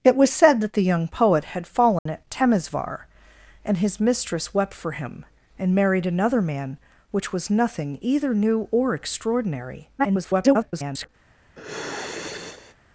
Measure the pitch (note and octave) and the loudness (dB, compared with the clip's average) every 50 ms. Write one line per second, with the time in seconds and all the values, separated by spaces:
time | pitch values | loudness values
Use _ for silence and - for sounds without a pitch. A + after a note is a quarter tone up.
0 | _ C4 B3+ C4 C#4 C4 - - E4+ D#4 C#4 A3+ G#3+ G#3 - G#3+ F#3+ F#3 F3+ E3+ | _ 4 6 6 4 4 6 6 6 6 6 4 0 0 0 0 2 2 2 0
1 | E3 E3 - - A#3+ G#3 F3 D3+ D3 - - F3+ F3 - - - A#3+ A#3 G3+ E3 | -2 -4 0 2 4 4 4 2 0 -4 -10 -10 -10 -4 2 4 4 4 4 2
2 | _ D#3 D#3 - _ _ - - C#4 B3 A3+ F#3 D3+ - D3 C#3 - - - - | _ -6 -10 -10 _ _ -2 0 2 4 4 2 0 -2 -6 -6 -6 -6 -10 -12
3 | - _ _ - - - - - - - - - _ - G#3 E3+ G3 G3+ - - | -14 _ _ -20 -20 -20 -20 -20 -20 -20 -20 -12 _ -2 0 0 0 -2 0 2
4 | G#3+ A#3+ B3 - - - F3 D#3+ - - - G3 G3 G3 - - - E3 C3+ - | 2 2 2 0 -4 -6 -6 -6 -6 -2 0 -2 -2 -2 -6 -8 -8 -8 -8 -6
5 | C#3+ - - - - _ _ _ _ _ _ - G3 F#3 F#3 G3 G3 G3 F#3+ F#3 | -10 -10 -12 -14 -18 _ _ _ _ _ _ -4 0 2 2 4 4 4 2 0
6 | E3+ F#3 F3 F3+ G3 A#3 C4 A#3+ F#3+ D#3+ C#3+ C#3 C#3 C3 C#3 - _ _ _ _ | 0 0 0 0 0 2 2 0 0 -2 -4 -6 -6 -8 -10 -14 _ _ _ _
7 | _ _ - G3 F#3+ - - F3+ - - G#3 A3 A#3+ A3+ - - D3+ C#3+ C#3+ - | _ _ -4 -4 -4 -4 -6 -6 -2 0 2 2 2 0 -2 -6 -6 -6 -8 -6
8 | - A#3+ C4+ D4 D4 C4+ A#3 G#3 G#3 A3 A3+ A3 G#3+ - - A#3+ B3+ C4 F#3 C#3 | -2 -2 -2 0 0 0 0 2 2 2 0 0 -2 0 0 0 2 0 -2 -4
9 | - - - - - A3 A#3 B3 A#3 F#3+ D3 B2+ B2 B2+ C3 C#3 D3 _ _ - | -6 -8 -10 -6 -4 -2 -2 0 -2 -2 -6 -6 -8 -12 -12 -14 -18 _ _ -2
10 | C#4 G3+ G3 F#3+ F3 - F#3+ F#3 F#3+ C4+ C#4 B3 A3+ _ - E3 C#3+ C#3+ C#3 - | 0 0 0 0 0 0 0 4 4 4 4 4 0 _ -8 -8 -6 -8 -8 -8
11 | - - _ _ _ _ _ _ _ _ _ - - - - - - - - - | -10 -14 _ _ _ _ _ _ _ _ _ -20 -16 -12 -12 -10 -10 -10 -10 -10
12 | - - - - - - - - - - - - - - - _ _ _ | -10 -10 -10 -10 -10 -10 -12 -12 -14 -14 -18 -18 -20 -20 -20 _ _ _